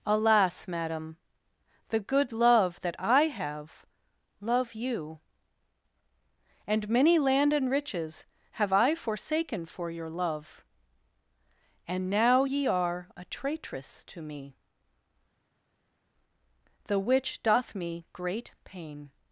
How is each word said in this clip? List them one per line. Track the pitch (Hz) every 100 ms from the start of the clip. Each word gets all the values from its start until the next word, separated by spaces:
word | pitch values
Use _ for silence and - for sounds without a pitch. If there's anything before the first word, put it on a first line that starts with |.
Alas, | - 214 220 214 185 - -
Madam, | 170 165 160 160 160 _ _ _ _ _ _ _
the | 220
good | 202 277 285
love | 226 240 233 185 175
that | 175 -
I | 190 262 320
have | 226 151 151 151 - _ _ _ _ _ _
love | 208 247 247
you; | 214 254 220 151 156 _ _ _ _ _ _ _ _ _ _ _ _ _ _
and | - 220 202
many | 233 302 339
land | 269 269 294
and | 294 254
riches | 277 285 175 160 160 - _ _
have | - 202
I | 190 247
forsaken | 320 - 214 - 311 330 202
for | 165 - 170
your | 165 160
love, | 170 175 156 151 - _ _ _ _ _ _ _ _ _ _ _ _
and | - 185 185
now | 202 233 254
ye | 269 277 277
are | 180 175 175 180 -
a |
traitress | 180 - 277 311 - 139 - - -
to | 170
me, | 156 147 139 _ _ _ _ _ _ _ _ _ _ _ _ _ _ _ _ _ _ _ _ _ _ _
the | - 202
which | 196 262 - -
doth | 226 226 - 202
me | 170 170 -
great | - 180 208 - _
pain. | - 185 160 147 143 _ _